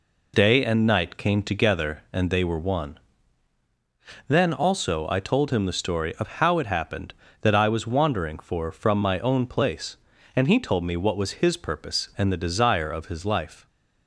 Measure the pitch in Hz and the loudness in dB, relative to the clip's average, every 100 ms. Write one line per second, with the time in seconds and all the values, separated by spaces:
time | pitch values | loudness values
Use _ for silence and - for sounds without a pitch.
0 | _ _ _ - 104 131 117 113 110 101 | _ _ _ 4 6 4 4 2 4 2
1 | 87 - 104 104 101 98 110 87 76 76 | 0 -4 0 0 -2 0 2 2 -2 -6
2 | _ 92 90 92 87 82 90 92 73 80 | _ -2 0 0 0 -2 -2 -4 -6 -12
3 | _ _ _ _ _ _ _ _ _ _ | _ _ _ _ _ _ _ _ _ _
4 | - - - 151 180 - 180 190 - 80 | -20 -20 2 4 4 2 0 0 -2 -2
5 | 78 98 - 131 147 117 95 - - 85 | -2 -4 0 0 2 0 0 -2 -4 -2
6 | 80 - 107 - 165 175 113 87 78 78 | -4 -6 -10 -2 0 0 -2 -4 -4 -10
7 | 82 - - _ 110 104 107 110 113 127 | -12 -18 -20 _ 2 4 2 0 -2 0
8 | 156 107 80 78 - 87 80 - 113 104 | 0 0 -4 -8 -6 -6 -4 -2 0 2
9 | 98 92 123 131 123 - 131 80 - - | 0 0 0 0 0 0 -2 -2 -10 -14
10 | _ _ - - 135 240 - 92 87 87 | _ _ -4 0 2 2 2 0 0 0
11 | 101 95 95 - 175 170 - 76 - - | 0 0 -4 0 -2 -2 -8 -8 -6 -6
12 | - - 101 90 85 90 120 92 78 80 | -6 -2 0 0 -2 0 2 2 -2 -6
13 | - 82 101 101 76 - _ _ _ _ | -8 -8 -4 -4 -4 -16 _ _ _ _